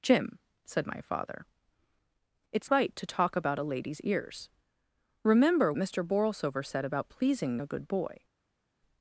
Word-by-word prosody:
"Jim," 255 Hz, -, +4 dB, 0.3 s
said -, -, -2 dB
my -, -, -7 dB
father, -, -, -6 dB, 1.1 s
"it's 215 Hz, +4 st, -3 dB
right 275 Hz, -2 st, +4 dB
to 195 Hz, -, -8 dB
talk 180 Hz, -1 st, +1 dB
about 145 Hz, -5 st, 0 dB
a 145 Hz, -, -2 dB
lady's 145 Hz, +1 st, -5 dB
ears. 205 Hz, -, -3 dB, 0.7 s
Remember 235 Hz, -, +6 dB
Mister 190 Hz, -1 st, -1 dB
Borlsover 175 Hz, -8 st, 0 dB
said 135 Hz, -1 st, -4 dB
about 140 Hz, 0 st, -3 dB
pleasing 255 Hz, -, 0 dB
a 145 Hz, -, -5 dB
good -, -, -7 dB
boy." 190 Hz, -2 st, -3 dB
185 Hz, 140 wpm, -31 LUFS, 145-220 Hz, 1.1 s, Remember